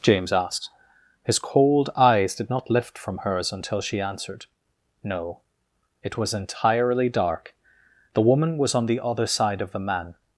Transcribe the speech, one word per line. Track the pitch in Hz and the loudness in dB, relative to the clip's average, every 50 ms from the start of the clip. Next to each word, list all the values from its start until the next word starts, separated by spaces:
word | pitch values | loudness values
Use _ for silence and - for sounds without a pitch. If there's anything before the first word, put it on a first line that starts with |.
James | - - 104 95 92 90 98 | 6 6 4 4 2 0 0
asked. | 92 90 90 - - - - _ _ _ _ _ _ _ _ _ _ _ | 0 0 -2 -6 -10 -10 -12 _ _ _ _ _ _ _ _ _ _ _
His | - 110 - | -2 -2 -2
cold | - - - 139 139 143 143 143 139 139 - | -2 -4 0 0 2 2 2 0 0 -2 0
eyes | 139 127 123 117 104 98 95 - | 4 4 6 6 4 2 0 -2
did | - 113 - | -6 -6 -4
not | 123 131 - - | -4 -6 -2 0
lift | 117 120 120 - _ | 0 0 0 -2 _
from | - - - 95 - | -12 -8 -8 -8 -4
hers | - 104 95 90 90 - - | -4 -2 -2 -2 -2 -4 -6
until | 95 - - 110 101 | -8 -6 -4 -4 -4
she | 98 - - 101 | -4 -4 -4 -4
answered. | 98 98 101 98 - - 98 - - _ _ _ _ _ _ _ _ _ _ _ - | -4 -6 -6 -8 -10 -12 -12 -14 -16 _ _ _ _ _ _ _ _ _ _ _ -6
"No. | 104 95 87 82 87 85 _ _ _ _ _ _ _ _ _ _ _ _ _ | -6 -4 -4 -4 -6 -10 _ _ _ _ _ _ _ _ _ _ _ _ _
It | - - - | -10 -8 -4
was | - 110 - 113 | -2 -2 -2 -2
entirely | 101 95 - - - - 113 113 120 123 123 123 123 127 123 | -6 -6 -8 -6 0 2 2 4 4 2 2 2 2 0 2
dark. | 120 113 92 85 80 - _ - _ _ _ _ _ _ _ _ _ _ _ _ _ | 2 2 0 0 -2 -4 _ -20 _ _ _ _ _ _ _ _ _ _ _ _ _
The | 110 | 4
woman | 110 117 131 143 156 165 165 147 | 6 6 6 6 4 0 0 0
was | 139 120 - | 0 2 2
on | 127 117 | 0 2
the | 113 117 127 | 2 0 0
other | - 120 117 120 117 | 0 -2 -2 0 -2
side | 107 - - 113 104 101 95 | -2 0 0 0 0 0 -2
of | 104 95 | -6 -6
the | - 101 | -6 -6
man. | 95 98 95 90 85 85 87 _ _ _ _ | -4 -2 -4 -4 -4 -8 -16 _ _ _ _